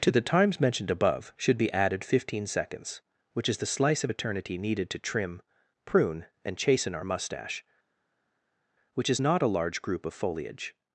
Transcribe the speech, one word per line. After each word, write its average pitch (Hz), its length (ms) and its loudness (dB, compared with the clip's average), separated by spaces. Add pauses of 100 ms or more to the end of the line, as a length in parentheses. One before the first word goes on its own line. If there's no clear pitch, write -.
To - 80 4
the 120 120 4
times 185 380 2
mentioned 120 300 2
above 90 480 2
should 120 220 2
be 117 120 2
added 95 320 0
fifteen 107 440 0
seconds, - 540 -6 (320)
which - 140 -2
is 113 120 0
the - 80 -4
slice 151 360 0
of 127 80 2
eternity 98 480 -4
needed 101 340 0
to 78 80 -6
trim, 90 440 -4 (420)
prune 85 400 2 (200)
and 95 120 -4
chasten 123 380 2
our 80 100 -6
mustache, 90 640 -6 (1300)
which 127 160 -2
is 135 120 2
not 156 240 2
a 107 120 2
large 85 260 -2
group 90 240 -4
of 82 80 -4
foliage. 80 600 -6 (200)